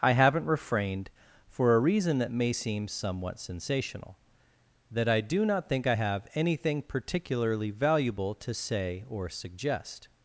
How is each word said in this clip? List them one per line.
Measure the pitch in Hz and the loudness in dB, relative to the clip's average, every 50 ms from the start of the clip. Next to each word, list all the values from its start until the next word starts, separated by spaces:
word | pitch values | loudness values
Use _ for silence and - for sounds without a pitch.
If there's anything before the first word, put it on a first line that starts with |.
I | - 127 117 | 4 4 6
haven't | 127 131 139 143 165 156 | 6 6 6 4 2 0
refrained | 156 160 143 - - 123 107 101 98 95 95 95 - _ _ - - - - _ | 0 -2 -2 0 -2 0 0 0 0 -4 -4 -6 -10 _ _ -20 -20 -20 -20 _
for | - - - 127 120 117 | -16 -2 2 4 6 6
a | 113 | 6
reason | 123 160 208 214 180 170 151 131 | 6 4 2 2 2 2 2 2
that | 120 107 | 0 0
may | 113 120 123 120 | 0 0 0 0
seem | 120 - - 113 104 104 104 | 0 -2 -2 -4 -2 -2 -4
somewhat | 104 - - - 98 90 92 90 92 - - | -6 -6 -6 -4 -4 -4 -2 -4 -6 -6 -8
sensational; | - - 92 87 - - 143 135 120 - - - - - 95 _ _ _ _ _ _ _ _ _ _ _ _ _ _ _ | -10 -10 -8 -8 -4 -2 -2 -2 -2 -4 -10 -12 -14 -14 -18 _ _ _ _ _ _ _ _ _ _ _ _ _ _ _
that | 110 113 113 117 | -2 0 2 4
I | 113 110 | 4 2
do | 107 110 156 196 220 | 2 0 0 0 2
not | 214 202 185 160 | 2 0 -2 0
think | - 139 131 123 | -2 -2 0 2
I | 131 | 2
have | 117 107 110 104 101 98 - - - | 2 2 2 0 0 -2 -4 -6 -4
anything | 151 160 170 165 - - 160 147 147 | 0 0 0 0 0 0 -2 -2 -2
particularly | - - - 131 - - - 175 - - 131 120 117 113 110 107 107 107 | -6 -4 -6 -6 -4 -2 -6 -6 -2 -2 -2 0 2 2 0 0 -2 -4
valuable | 101 104 135 151 160 151 135 120 104 98 95 98 107 | -2 0 2 2 2 2 2 0 -2 -2 -2 -2 -4
to | _ - - | _ -8 -8
say | 113 - - - 117 101 95 90 90 92 110 - | -6 -6 -4 -4 -2 -2 -2 -2 -4 -6 -8 -8
or | 113 101 92 85 | -6 -6 -6 -6
suggest. | - - - 87 90 90 123 143 131 - - - - - - - _ _ | -8 -10 -12 -12 -12 -6 -4 -2 -2 -4 -6 -12 -16 -18 -20 -20 _ _